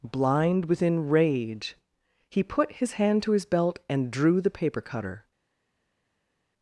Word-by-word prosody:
Blind 140 +9 +1
within 170 -2 0
rage, 130 -9 +1 0.5
he 195 - -1
put 295 +10 -1
his 250 -2 -3
hand 210 0 +2
to 215 +1 0
his 205 -3 +1
belt 175 -2 0
and 135 -3 -2
drew 160 +9 +3
the 200 - +2
paper 160 -6 -4
cutter. 100 -3 -9
165 Hz, 135 wpm, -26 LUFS, 135-190 Hz, 0.5 s, drew